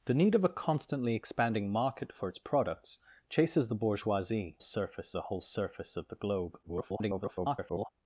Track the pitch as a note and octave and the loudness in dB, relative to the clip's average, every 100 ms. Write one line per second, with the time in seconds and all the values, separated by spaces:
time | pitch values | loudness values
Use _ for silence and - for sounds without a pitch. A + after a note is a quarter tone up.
0 | - C3 G3 G#3 F#3 - - D3+ - C#3+ | 2 4 6 6 2 0 0 0 0 -2
1 | A#2+ A2+ - - A#2 A2 G2+ G#2+ C3 - | 0 0 -2 0 2 2 2 2 0 -2
2 | - - F#2+ - - C#3+ G#2+ D#2 - - | -10 -6 -6 -6 0 2 2 -2 -8 -14
3 | - - _ - E3 - A2+ A2 A2+ G2+ | -18 -20 _ 2 4 4 2 0 2 2
4 | A2 G2 F#2 A2+ F2 - - - F#2+ - | 2 0 2 -2 -4 -6 -4 -2 -4 -6
5 | - F2+ - F#2+ - - G2 - - - | -6 -6 -4 -4 -2 -2 -4 -6 -8 -8
6 | - - G2+ G2 E2+ - E2+ F2 - G2 | -8 -6 -2 -2 -2 -8 -6 -6 -4 -4
7 | G#2 F#2+ G2 - F#2 C#3 - F2 G#2 _ | -2 -2 -4 -4 -2 -4 -4 -4 -6 _